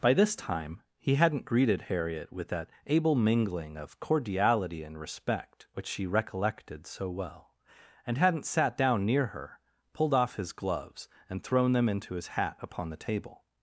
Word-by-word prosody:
By 125 +1 +6
this 210 +1 +5
time, 80 - -5 0.2
he 135 - +2
hadn't 155 -2 +4
greeted 115 -5 +3
Harriet 85 -3 -3
with - - -7
that - - -4 0.2
able 160 +1 +4
mingling 105 - +1
of 75 - -12
cordiality 100 - +2
and 80 0 -12
respect 80 0 -5
which - - -8
she 95 - -3
recollected 100 -4 -2
so 95 -1 -6
well, 90 -2 -8 0.6
and 120 0 -1
hadn't 170 -2 +4
sat 120 -3 +2
down 125 -7 +3
near 130 +4 +3
her, - - -12 0.3
pulled 155 -2 +1
off 125 -2 +3
his 95 -5 -5
gloves, - - -5 0.2
and 95 0 -6
thrown 125 0 +3
them 120 -2 +4
into 100 -2 -4
his 85 - -6
hat - - -2
upon 85 -2 -7
the 80 - -9
table. 105 +3 -6
110 Hz, 170 wpm, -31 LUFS, 90-130 Hz, 0.6 s, By